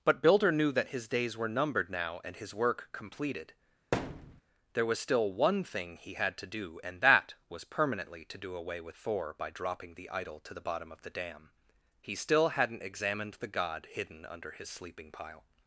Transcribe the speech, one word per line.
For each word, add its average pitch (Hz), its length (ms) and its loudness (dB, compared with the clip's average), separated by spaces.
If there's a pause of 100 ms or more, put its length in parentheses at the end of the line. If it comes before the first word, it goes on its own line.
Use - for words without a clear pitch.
But 147 180 4
Builder 196 300 8
knew 151 200 4
that 123 180 2
his 120 180 -4
days 120 300 0
were 113 120 -2
numbered 110 400 0
now, 85 340 -2
and 92 120 -8
his 101 180 -10
work 113 380 0
completed; 113 600 -6 (1200)
there 117 140 2
was 113 120 2
still 113 320 4
one 156 320 2
thing 87 340 -6
he - 180 -14
had 98 240 0
to 98 80 -10
do, 92 360 -8
and 90 200 -6
that 127 320 6 (120)
was 85 160 -10
permanently 87 640 -2
to - 140 -14
do 92 160 -6
away 87 260 -6
with 82 140 -12
Thor 90 400 -2
by 80 160 -6
dropping 90 420 -4
the 90 160 -14
idol 87 300 -6
to - 160 -14
the 92 100 -10
bottom 82 260 -4
of 80 120 -16
the - 80 -10
dam; 78 400 -8 (500)
he 104 140 -8
still 156 340 4
hadn't 117 320 0
examined 101 540 -4
the - 120 -8
god 85 440 -4
hidden 80 340 -8
under 80 260 -10
his - 200 -12
sleeping 82 400 -12
pile. 78 340 -14 (220)